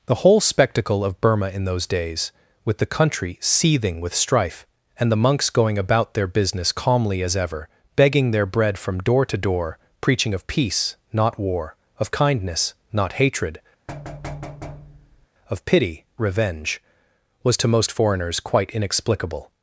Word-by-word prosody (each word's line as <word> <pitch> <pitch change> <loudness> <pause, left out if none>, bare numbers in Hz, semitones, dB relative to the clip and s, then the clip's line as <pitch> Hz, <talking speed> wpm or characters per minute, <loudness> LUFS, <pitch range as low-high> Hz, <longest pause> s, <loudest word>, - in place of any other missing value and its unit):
The - - +2
whole 200 +4 +6
spectacle 115 - +3
of 95 -1 -5
Burma 110 -4 +2
in 95 0 -6
those 90 -1 -3
days, 85 -2 -3 0.3
with - - -2
the - - +1
country 120 - -1
seething 115 - +3
with 85 0 -6
strife, - - +1 0.3
and 120 -1 +1
the 110 - +3
monks 130 +5 +3
going 110 -4 +1
about 110 +3 0
their 100 -3 0
business 90 -2 0
calmly 115 -7 0
as 90 0 0
ever, 80 -4 -5 0.3
begging 140 -3 +5
their 105 -2 +1
bread 105 0 0
from 95 0 -5
door 125 +8 +2
to 110 - -4
door, 90 -5 -3 0.2
preaching 125 -5 +1
of 90 -3 -7
peace, - - 0 0.2
not 110 +1 0
war, 95 -3 -4 0.2
of - - -3
kindness, 95 - 0 0.2
not - - -2
hatred, 135 0 -1 1.9
of - - -7
pity, 80 -1 +1 0.2
revenge, 95 -7 -2 0.6
was 125 -2 +3
to 125 - +2
most 115 -2 +3
foreigners 95 -7 0
quite 95 - 0
inexplicable. 105 -4 -2
105 Hz, 150 wpm, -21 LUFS, 90-120 Hz, 1.9 s, whole